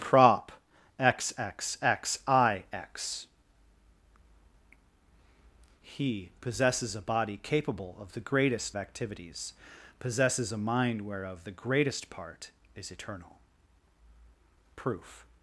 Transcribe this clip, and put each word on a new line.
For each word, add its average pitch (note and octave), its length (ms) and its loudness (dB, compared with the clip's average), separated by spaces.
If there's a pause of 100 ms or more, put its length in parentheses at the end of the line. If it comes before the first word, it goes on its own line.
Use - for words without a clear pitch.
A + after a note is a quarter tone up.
PROP. B2 500 8 (480)
X - 380 4
X - 440 -8
X - 460 0
I A#2 360 4 (100)
X. - 540 -10 (2500)
He, G#2+ 560 -6
possesses A#2+ 560 0
a G#2 60 -8
body A2 400 -2
capable G2+ 580 -4
of G2 140 -14
the A#2+ 60 -8
greatest C3+ 560 0
activities, F#2+ 760 -10 (460)
possesses B2 520 0
a A2 60 -6
mind A#2 440 0
whereof F#2+ 420 -8
the G2+ 80 -12
greatest C3 580 -2
part E2 420 -16 (240)
is F#2+ 140 -14
eternal. F2+ 500 -14 (1400)
Proof. - 500 -8 (160)